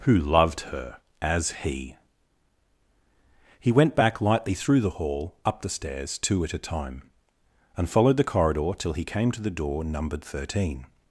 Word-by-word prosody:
Who 125 -7 +6
loved 80 0 +4
her 60 - -10 0.2
as 80 +1 +1
he! 65 -1 -7 1.6
He 120 - +2
went 145 +3 +6
back 110 0 +4
lightly 105 -2 +2
through 140 +6 +4
the 100 -4 0
hall, 75 +3 -5
up - - -1
the - - -6
stairs, 70 0 -5
two 95 -4 +1
at 80 - -5
a - - -2
time, 70 -5 -8 0.7
and 90 - -1
followed 120 +9 +5
the 145 - +5
corridor 75 - +1
till - - -4
he - - -5
came 115 +4 0
to 120 -2 -9
the 105 - -3
door 75 -2 -4
numbered 75 -1 -5
thirteen. 70 - -5
80 Hz, 170 wpm, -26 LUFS, 75-110 Hz, 1.6 s, Who